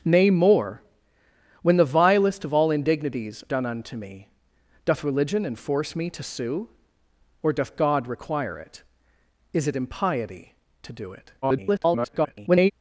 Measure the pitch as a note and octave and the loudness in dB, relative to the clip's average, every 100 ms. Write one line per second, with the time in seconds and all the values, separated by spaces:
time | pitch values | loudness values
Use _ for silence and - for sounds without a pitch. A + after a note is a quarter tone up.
0 | E3 F3 G3 F3+ F3+ F#3+ G2+ G#2+ _ _ | 4 4 6 6 6 4 2 -10 _ _
1 | _ _ _ _ _ _ E3 F3 D3 D3+ | _ _ _ _ _ _ 2 4 4 6
2 | F3 G3+ G3 - D3 D3+ D#3+ D3+ C#3+ D#3 | 4 4 2 -2 -2 2 2 2 0 0
3 | D3 A#2+ G#2+ - - C3+ B2 A#2 A2 A#2+ | -2 -6 -8 -12 -6 -4 -4 -6 -10 -12
4 | G2+ G2 - _ _ _ _ _ - D#3 | -12 -16 -20 _ _ _ _ _ -2 0
5 | D3 C3+ C#3+ G#3 F#3 A2 - C#3+ D3 E3 | 0 0 0 -2 -4 -6 -4 -4 -4 -6
6 | E3+ - C#3 - A#2+ D#3 A#3 _ _ _ | -8 -8 -12 -6 -6 -6 -8 _ _ _
7 | _ _ _ _ D#3+ D3 C3 - D3 C#3+ | _ _ _ _ -2 0 -4 0 0 0
8 | A#2+ A#2+ - D3+ A#2 D#2 D#2+ - _ _ | -2 -10 -6 -4 -4 -8 -14 -20 _ _
9 | _ _ _ _ _ E3 C#3 C3+ B2+ - | _ _ _ _ _ -2 -2 -4 -6 -4
10 | F#3+ C#3 G#2 F2+ E2 _ _ _ - A#2 | -2 -2 -6 -10 -18 _ _ _ -18 -12
11 | G2 - - _ C3+ C3 G2 G3+ E3 E3+ | -12 -14 -20 _ -2 -2 0 0 2 0
12 | C#3+ - C#3+ - G#2 F3+ F#3+ _ | -2 -2 -4 -4 2 4 4 _